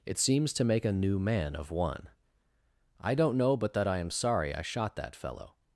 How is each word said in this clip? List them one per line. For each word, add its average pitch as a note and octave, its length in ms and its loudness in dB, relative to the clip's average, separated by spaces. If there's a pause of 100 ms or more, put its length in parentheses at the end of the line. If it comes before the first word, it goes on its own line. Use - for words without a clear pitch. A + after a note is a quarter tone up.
It F#2+ 120 -4
seems C#3+ 360 2
to - 100 0
make A2+ 220 2
a G#2+ 80 2
new G2 260 2
man F#2+ 360 0
of D2+ 140 -8
one. E2 400 -2 (920)
I A#2 160 -2
don't C#3+ 220 2
know C3 180 4
but G#2+ 180 -2
that G2+ 140 2
I F#2 120 2
am F2 120 -4
sorry F2+ 420 0
I D2 80 -6
shot G#2+ 340 -4
that - 200 -8
fellow. - 400 -10 (200)